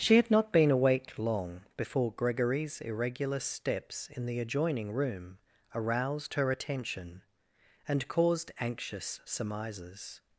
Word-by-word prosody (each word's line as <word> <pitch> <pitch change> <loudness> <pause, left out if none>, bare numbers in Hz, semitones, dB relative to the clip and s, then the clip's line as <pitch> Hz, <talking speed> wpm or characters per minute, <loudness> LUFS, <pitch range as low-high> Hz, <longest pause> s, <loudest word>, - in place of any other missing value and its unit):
She 225 - +8
had 235 0 +7
not 220 0 +6
been 160 -5 +8
awake 130 -1 +3
long 95 -6 -2 0.2
before 120 +1 0
Gregory's 125 +6 0
irregular 125 +5 -2
steps 125 - -3
in 125 - -7
the 120 0 -3
adjoining 120 -2 -1
room 95 -9 -3 0.4
aroused 125 +6 -1
her 135 -2 +2
attention 110 - -4 0.6
and 140 -2 0
caused 170 0 +2
anxious 120 -1 -4
surmises. 105 -3 -6
125 Hz, 120 wpm, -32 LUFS, 110-140 Hz, 0.6 s, She